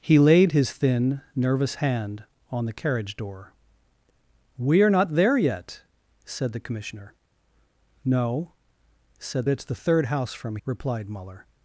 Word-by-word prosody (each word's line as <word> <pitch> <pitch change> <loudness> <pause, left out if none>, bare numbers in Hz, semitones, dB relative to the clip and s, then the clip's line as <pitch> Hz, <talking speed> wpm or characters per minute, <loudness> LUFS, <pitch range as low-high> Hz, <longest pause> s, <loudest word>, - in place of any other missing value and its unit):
He 155 -2 +6
laid 165 +5 +8
his 145 -4 +2
thin, 130 0 0
nervous 130 +1 0
hand 110 -6 -3 0.3
on 120 -2 -4
the 115 - -6
carriage 110 -6 -3
door. 100 -2 -12 1.0
"We 145 +9 +4
are 210 - +7
not 185 -5 +3
there 210 - +5
yet," 90 - -2 0.4
said 130 -3 -5
the 120 - -7
commissioner. 105 -3 -10 0.9
"No, 130 +4 -1 0.7
said 130 - -5
it's 140 - -1
the 130 - -6
third 165 -1 +1
house 130 -3 -3
from," 110 -3 -8
replied 120 -5 -5
Muller. 95 -2 -13
130 Hz, 140 wpm, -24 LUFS, 110-145 Hz, 1.0 s, laid